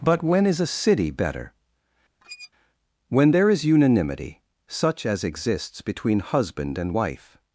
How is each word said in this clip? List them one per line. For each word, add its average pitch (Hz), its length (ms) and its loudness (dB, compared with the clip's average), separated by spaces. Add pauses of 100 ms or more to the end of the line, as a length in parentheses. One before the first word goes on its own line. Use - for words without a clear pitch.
But 165 200 2
when 185 240 2
is 170 120 0
a 175 60 0
city 113 480 0
better? 67 400 -6 (1600)
'When 143 220 4
there 185 180 4
is 160 160 2
unanimity, 127 800 2 (240)
such - 400 -4
as 104 180 -2
exists - 560 -6
between 107 380 -2
husband 80 580 -4
and 87 180 -4
wife.' 85 460 -6 (180)